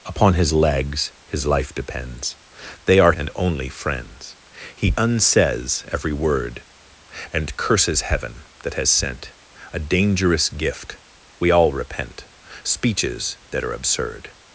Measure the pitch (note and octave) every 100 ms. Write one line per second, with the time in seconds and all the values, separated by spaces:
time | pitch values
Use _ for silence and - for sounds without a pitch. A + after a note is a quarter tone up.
0 | - - G#2 E2 D#2 D#2 D#2 C#2 C#2 C#2+
1 | - - - C#2+ C#2 C#2+ C#2 - - C2
2 | B1+ A#1+ - - - - - - - F#2+
3 | E2+ E2+ C#2+ - F2+ D2+ C2+ - D2 C2
4 | A1+ - - - - - - - - -
5 | A2+ A#2 - G#2+ D#2 A#1 B1+ - - -
6 | D2+ D2 D#2 C#2 A#1+ A#1+ - - - -
7 | - - - D#2+ D2+ - - C3+ - D#2
8 | - C#2+ A#1 A1+ - - C#2+ - B1+ -
9 | C#2+ B1+ - - - - - E2+ D2+ F2+
10 | G2+ F#2 F#2 E2 - D2+ D#2 - - -
11 | - - - - F2 E2+ E2 C#2 B1 -
12 | A#1+ - - - - - - - B2 G2
13 | B1+ A1+ - - - C#2 B1 A#1 B1+ -
14 | A#1 G#1 - - -